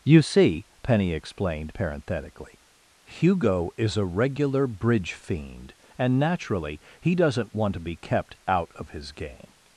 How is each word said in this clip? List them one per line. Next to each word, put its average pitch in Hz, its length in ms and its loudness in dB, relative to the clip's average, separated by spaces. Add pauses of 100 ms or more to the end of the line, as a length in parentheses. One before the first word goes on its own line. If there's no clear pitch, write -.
You 156 180 10
see," 135 440 2 (180)
Penny 101 300 2
explained 78 640 -6
parenthetically, - 880 -8 (440)
"Hugo 120 720 0
is 113 200 -2
a 104 100 0
regular 135 600 0
bridge 113 460 0
fiend, 67 640 -10 (240)
and 127 220 2
naturally 107 600 -2 (200)
he 170 140 2
doesn't 131 400 0
want 104 200 0
to 85 60 -8
be 85 160 -6
kept - 400 -4 (100)
out 90 300 0
of 85 140 -12
his 71 220 -12
game." - 400 -14 (240)